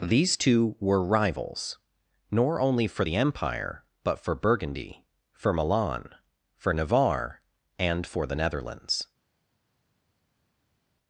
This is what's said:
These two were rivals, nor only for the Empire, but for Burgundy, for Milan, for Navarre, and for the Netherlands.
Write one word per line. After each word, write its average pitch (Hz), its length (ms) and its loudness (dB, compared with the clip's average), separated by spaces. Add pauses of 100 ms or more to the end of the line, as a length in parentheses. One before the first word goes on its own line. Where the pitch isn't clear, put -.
These 117 340 2
two 117 440 2
were 98 260 2
rivals, 95 720 -2 (540)
nor 123 280 2
only 123 280 2
for 98 180 -2
the 82 140 0
Empire, 60 680 -2 (220)
but 87 120 0
for - 160 -4
Burgundy, 73 720 -2 (280)
for 104 200 0
Milan, 80 580 0 (440)
for - 180 -2
Navarre, 80 680 0 (360)
and 87 300 0
for 82 180 -4
the 69 120 -4
Netherlands. 73 720 -4 (2000)